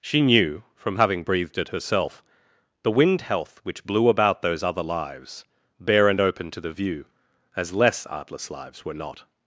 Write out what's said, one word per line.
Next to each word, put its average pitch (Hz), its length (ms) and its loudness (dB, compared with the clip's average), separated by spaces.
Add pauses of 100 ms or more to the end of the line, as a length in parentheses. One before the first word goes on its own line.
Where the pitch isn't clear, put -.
She - 200 0
knew, 107 420 4 (120)
from 98 220 -6
having 98 260 2
breathed 90 340 -2
it 90 120 -4
herself, 90 540 -4 (600)
the 113 80 0
wind 165 300 2
health - 420 -6
which - 220 -10
blew 110 240 4
about 104 320 4
those 85 220 -2
other 90 200 -2
lives, 73 640 -8 (340)
bare 104 280 4
and 98 120 2
open 92 320 0
to - 100 -12
the 82 100 -8
view, 82 360 -4 (500)
as 87 180 -6
less 113 320 2
artless - 440 -12
lives 67 360 -16
were 78 80 -8
not. 76 300 -12 (240)